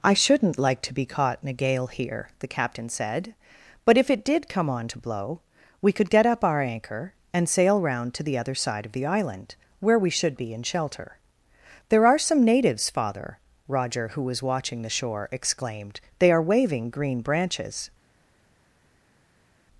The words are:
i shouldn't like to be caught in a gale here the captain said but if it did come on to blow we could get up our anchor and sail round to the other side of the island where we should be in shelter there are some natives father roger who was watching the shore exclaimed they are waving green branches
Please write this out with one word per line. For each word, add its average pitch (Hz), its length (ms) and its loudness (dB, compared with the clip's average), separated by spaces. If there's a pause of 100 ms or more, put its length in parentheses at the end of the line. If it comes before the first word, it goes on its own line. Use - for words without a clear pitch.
i 196 120 6
shouldn't 220 420 4
like 131 260 0
to - 120 -10
be 135 100 -2
caught 131 380 -2
in 147 60 -8
a 131 40 -6
gale 131 320 -2
here 117 540 -8
the 131 80 -8
captain 120 420 -6
said 127 460 -6 (500)
but 233 140 8
if 262 100 2
it 262 160 0
did 294 240 0
come 175 180 -2
on 117 220 -4
to 120 100 -12
blow 113 440 -6 (400)
we 196 100 4
could 196 180 0
get 220 160 6
up 233 160 0
our 156 200 2
anchor 117 500 -8 (220)
and 175 160 2
sail 190 320 4
round 123 320 -2
to 156 100 -8
the 143 140 -2
other 131 180 -4
side 107 300 -4
of 107 80 -14
the 127 120 -4
island 147 500 -4 (260)
where 226 180 4
we 185 100 2
should 156 280 -2
be 113 160 -8
in 117 100 -10
shelter - 560 -6 (680)
there 220 160 6
are 269 120 8
some 294 280 4
natives 220 440 4
father - 500 -6 (280)
roger 123 480 -2
who 147 60 -4
was 127 200 -4
watching 131 420 -4
the 110 60 -8
shore 107 440 -4
exclaimed 107 680 -6 (200)
they 180 120 6
are 165 100 4
waving 160 500 0
green 139 280 -4
branches 147 680 -4 (1900)